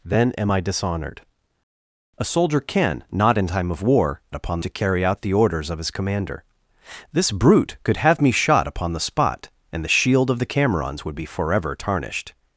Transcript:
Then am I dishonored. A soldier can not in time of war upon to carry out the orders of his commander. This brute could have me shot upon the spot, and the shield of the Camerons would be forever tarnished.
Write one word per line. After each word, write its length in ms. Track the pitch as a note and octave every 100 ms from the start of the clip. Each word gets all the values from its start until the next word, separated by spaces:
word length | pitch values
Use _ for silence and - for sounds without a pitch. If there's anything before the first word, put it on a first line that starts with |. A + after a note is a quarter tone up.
Then 280 | F2+ - B2
am 180 | - G3+
I 100 | G3
dishonored. 640 | F2+ - - D#2+ D2+ - _ _ _ _ _ _ _ _ _ _
A 60 |
soldier 360 | - E3+ E3+ D3
can 440 | - G3+ A#2 B1+ -
not 260 | F#2+ G#2+ G#2+
in 100 | F2+
time 240 | F#2+ F2
of 100 | E2
war 400 | G2+ C3 D#2 C#2 _
upon 260 | - - F2
to 80 | F#2
carry 360 | - G2+ F#2
out 180 | F#2 G2+
the 100 | G#2
orders 380 | G2 A2+ E2 D2+
of 80 | D#2+
his 120 | E2
commander. 540 | - G2 G2+ F2 - _ _ _ _ - - -
This 200 | D#3+ F#3
brute 460 | F#2+ A#2+ G3+ - -
could 160 | - A2
have 220 | D3+ E3
me 100 | C#3+
shot 360 | - - C#3+ -
upon 260 | - F2
the 80 | E2+
spot, 480 | - - B2 - - _ _
and 120 | D#3+
the 60 | D#3
shield 400 | - B2+ C3 B2+
of 100 | A#2+
the 80 | B2
Camerons 580 | D3 C#3+ F2 C2 C#2+
would 100 | -
be 100 | D2+
forever 500 | D#2+ - D#2+ G2+ D#2+
tarnished. 600 | C2+ - F#2+ B1 - - _ _